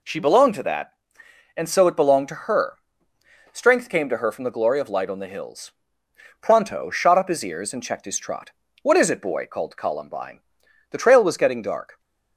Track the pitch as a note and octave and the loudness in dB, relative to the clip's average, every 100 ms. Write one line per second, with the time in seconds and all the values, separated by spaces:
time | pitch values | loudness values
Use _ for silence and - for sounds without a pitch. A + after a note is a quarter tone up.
0 | - D#3 C#3+ G#3+ C#4 C3+ F2+ D2+ - _ | -10 -2 4 4 4 0 -4 -6 -8 _
1 | _ _ - _ _ - D#3+ - F3+ E3+ | _ _ -20 _ _ -10 -2 4 4 4
2 | C#3+ C#3 C#3+ D#3 - G3+ E2 _ _ _ | 4 4 0 -12 -2 -2 -2 _ _ _
3 | _ _ _ _ _ - A#3+ B3 A#3+ E3+ | _ _ _ _ _ 0 2 2 0 -4
4 | C#3+ A#2 A2 - B2+ A2+ A2+ C#3+ A#2 G2 | -2 -2 -2 -4 -8 0 0 0 -2 -4
5 | F#2+ G2 F#2+ F#2+ B1 - - _ _ _ | -4 -6 -10 -12 -12 -14 -20 _ _ _
6 | _ _ - _ - A3 - D2+ - - | _ _ -20 _ 4 4 4 -8 -8 0
7 | F3 F3+ F#3 D#3 G#2+ D#2+ G#2 B2+ - A2 | 4 4 2 -6 -6 -8 -8 -10 -8 -10
8 | G2+ - - - - _ _ _ C4+ F4 | -8 -10 -10 -12 -14 _ _ _ 2 4
9 | G3+ C3+ G2 D2 - G2+ D#2+ - F#2 D2+ | 4 0 -4 -6 -6 -8 -8 -6 -6 -6
10 | D2 C#2+ C2 A1+ _ _ _ _ _ D3 | -10 -12 -14 -18 _ _ _ _ _ -2
11 | A3+ B3+ F#3+ D3 C#3 A#2+ G2+ D2 - _ | 6 6 4 0 0 0 -6 -8 -10 _
12 | _ _ _ | _ _ _